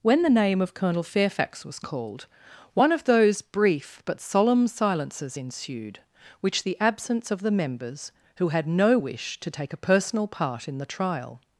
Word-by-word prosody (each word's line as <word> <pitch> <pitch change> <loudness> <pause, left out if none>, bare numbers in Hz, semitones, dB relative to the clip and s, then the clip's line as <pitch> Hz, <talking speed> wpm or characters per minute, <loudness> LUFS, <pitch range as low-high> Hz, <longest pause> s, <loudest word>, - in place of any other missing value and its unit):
When 255 +9 +5
the 320 - +5
name 200 -5 +4
of 185 - -2
Colonel 175 -3 -1
Fairfax 200 +3 -1
was - - -12
called, - - -9 0.5
one 305 - +5
of 330 -2 +1
those 220 -5 +5
brief 195 -9 0
but - - -5
solemn 240 +5 +4
silences 160 - -3
ensued, 125 -5 -10 0.4
which 195 0 0
the 185 -2 -4
absence 230 +1 0
of 200 -2 -2
the 220 0 0
members 130 -7 -4 0.2
who 180 - +1
had 165 -1 -1
no 200 +9 +5
wish 235 - -4
to 170 - -7
take 150 0 -9
a 165 - -9
personal 195 +3 +2
part 135 - -5
in 140 -2 -7
the 140 - -7
trial. 180 -9 -5
190 Hz, 175 wpm, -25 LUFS, 150-215 Hz, 0.5 s, When